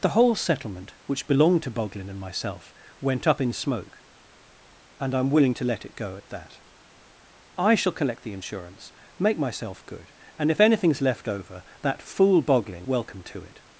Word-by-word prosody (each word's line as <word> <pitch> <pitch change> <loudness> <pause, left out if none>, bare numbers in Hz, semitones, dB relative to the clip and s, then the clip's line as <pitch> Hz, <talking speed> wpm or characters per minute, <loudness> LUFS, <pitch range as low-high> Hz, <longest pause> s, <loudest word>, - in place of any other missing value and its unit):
The - - +3
whole 235 +2 +5
settlement, 105 - -3
which 140 -1 -4
belonged 155 +4 +5
to 130 - -6
Boglin 105 -4 -6
and 100 0 -10
myself, 95 -1 -7 0.3
went 135 +2 -1
up 150 -1 +4
in 125 -3 0
smoke, - - -5 1.0
and 135 -1 -3
I'm 130 0 +1
willing 140 -3 +5
to 125 - -4
let 120 -2 -2
it - - -17
go 100 -4 -8
at 100 - -19
that. - - -13 0.9
I 210 +5 +5
shall 185 -3 +1
collect 140 -8 -3
the 110 - -8
insurance, 95 -1 -11 0.3
make - - +2
myself - - -5
good, - - -15 0.3
and 150 0 +2
if 160 - 0
anything's 210 -9 +5
left 130 -5 0
over, 95 -3 -7 0.2
that 135 -2 -1
fool 195 -3 +4
Boglin 105 - 0
welcome 115 -7 -3
to - - -12
it. - - -21
130 Hz, 180 wpm, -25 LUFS, 100-155 Hz, 1.0 s, whole